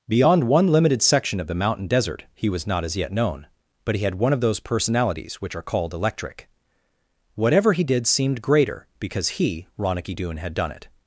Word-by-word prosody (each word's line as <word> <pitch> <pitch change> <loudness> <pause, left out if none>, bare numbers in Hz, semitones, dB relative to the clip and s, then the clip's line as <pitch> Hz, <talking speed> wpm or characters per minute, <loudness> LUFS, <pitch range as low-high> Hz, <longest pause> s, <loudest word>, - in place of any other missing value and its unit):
Beyond 130 +7 +5
one 155 +10 +5
limited 155 -7 +4
section 135 -8 +4
of - - -6
the 85 - -5
mountain 100 +1 -2
desert 125 -2 -1
he 110 - -2
was 90 -4 -4
not 90 -4 -2
as 85 +3 -5
yet 90 - -3
known, 95 -10 -3 0.4
but 110 - -1
he 105 - -3
had 100 -2 -1
one 120 +8 +1
of 135 - -1
those 115 -3 +1
personalities 115 -6 -1
which - - -9
are - - -7
called 85 -1 -4
electric. - - -6 0.9
Whatever 195 - +4
he 180 0 0
did 125 -6 0
seemed 135 -1 +2
greater 145 +3 +2
because - - -2
he, 85 +3 -3
Ronicky 95 -2 -4
Doone, 85 -3 -7
had 80 0 -8
done - - -3
it. - - -19
110 Hz, 200 wpm, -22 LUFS, 90-130 Hz, 0.9 s, Beyond